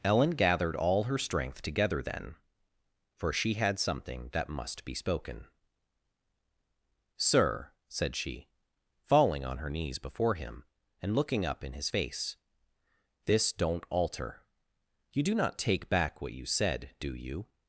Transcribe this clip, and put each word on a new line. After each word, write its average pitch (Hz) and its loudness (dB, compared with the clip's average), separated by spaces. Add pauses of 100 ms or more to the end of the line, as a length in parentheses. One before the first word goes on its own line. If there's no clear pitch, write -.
Ellen 117 6
gathered 87 2
all 92 2
her 131 -2
strength 67 -2
together 87 0
then, - -8 (800)
for 82 0
she 110 0
had 101 0
something 64 -4
that - -2
must 69 -6
be 65 -8
spoken. 73 -4 (1700)
"Sir," 67 2 (160)
said 69 -2
she, 64 -6 (560)
falling 98 4
on 65 -4
her 76 -4
knees 73 -4
before 113 0
him, 76 -8 (360)
and 101 0
looking 123 0
up 69 -4
in 67 -8
his 71 -4
face - -4 (880)
"this - 4
don't 85 0
alter 82 -2 (720)
you 143 0
do 202 2
not 180 0
take - 0
back 85 2
what 62 -6
you 65 -10
said, 76 -2
do 67 -4
you?" 65 -8 (200)